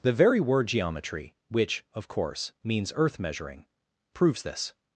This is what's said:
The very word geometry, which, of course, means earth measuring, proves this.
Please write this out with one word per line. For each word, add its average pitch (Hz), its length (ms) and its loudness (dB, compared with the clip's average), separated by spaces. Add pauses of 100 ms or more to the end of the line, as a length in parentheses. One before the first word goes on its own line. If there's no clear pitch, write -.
The 127 80 4
very 196 280 6
word 131 280 2
geometry, 82 680 -4 (140)
which, - 440 0
of 107 140 -10
course, - 460 -4 (100)
means 110 320 -2
earth 151 240 0
measuring, 76 460 -8 (480)
proves 165 280 2
this. - 320 -8 (220)